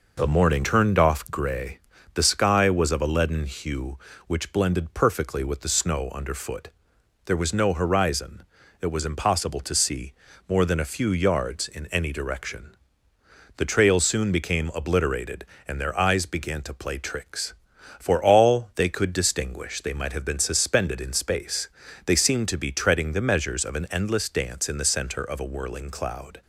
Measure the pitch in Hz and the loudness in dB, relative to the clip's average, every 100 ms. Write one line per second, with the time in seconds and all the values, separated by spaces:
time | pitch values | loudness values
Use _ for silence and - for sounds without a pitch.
0 | _ - 71 78 87 71 69 113 107 92 | _ -2 2 6 4 4 2 4 4 6
1 | 80 76 - - 71 65 65 - _ - | 4 4 -6 -4 -4 -4 -8 -14 _ -20
2 | - - 82 - 104 101 98 90 80 78 | -6 0 2 4 4 6 4 4 2 2
3 | 76 82 80 80 71 - 76 69 65 67 | 2 2 2 0 -4 -6 -6 -6 -6 -12
4 | - - _ 82 - 101 92 90 82 - | -18 -20 _ -4 -2 0 2 0 -2 2
5 | 127 - 76 71 67 73 76 - - 73 | 2 2 -4 -4 -4 -4 -2 0 0 -2
6 | 65 71 71 76 - 60 - _ _ _ | -4 -8 -8 -8 -8 -10 -12 _ _ _
7 | _ _ - 85 85 107 104 82 90 98 | _ _ -2 0 0 2 2 2 2 2
8 | 92 69 69 - - _ - _ 87 80 | 2 -2 -8 -16 -20 _ -20 _ -4 -2
9 | 80 73 107 92 80 73 - 73 - 65 | -4 0 0 2 -2 -6 -4 -2 0 -4
10 | 64 _ - - - 95 87 82 82 - | -10 _ -20 -20 -2 2 2 0 -2 -2
11 | 117 90 95 80 62 71 - - 78 90 | 0 2 2 2 -2 -6 -10 -10 -4 -4
12 | 78 71 65 65 - 55 - _ _ _ | -2 -4 -6 -6 -8 -12 -18 _ _ _
13 | _ _ _ - - - 78 - 104 92 | _ _ _ -20 -20 -8 -2 6 6 6
14 | - 113 107 87 - 85 80 - 78 87 | 2 0 2 0 0 -2 -2 -4 2 2
15 | 76 64 62 65 - - - 69 71 - | 2 -2 -6 -12 -16 -16 -10 -6 -4 0
16 | 92 95 90 - - 78 - 69 71 67 | 2 2 -2 -6 -6 -8 -8 -8 -8 -6
17 | - 73 - - - - _ _ - - | -8 -10 -10 -10 -10 -12 _ _ -20 -10
18 | - 92 98 104 117 120 117 - 90 - | 0 4 8 8 8 4 0 0 0 2
19 | 98 90 87 - 64 - - - - 69 | -2 0 0 0 -6 -8 -10 -8 -6 -4
20 | 69 71 71 71 - 80 - 120 87 64 | -4 -4 -6 -2 -2 0 2 0 0 -4
21 | 65 - - - - - - _ - - | -4 -4 -2 -4 -4 -8 -8 _ -20 -8
22 | - 87 - 127 113 80 69 65 101 82 | 0 2 4 2 0 -4 -6 0 2 2
23 | 80 85 123 87 69 64 - 73 85 87 | 0 -2 0 0 -2 -6 -4 -6 -4 -4
24 | 104 110 - - 62 62 - 73 67 - | -2 -2 -2 -4 -4 -6 -6 -2 -2 -2
25 | 65 - - 69 65 69 64 64 69 - | -4 -6 -6 -6 -6 -6 -8 -8 -10 -6
26 | 67 64 69 - | -6 -6 -14 -18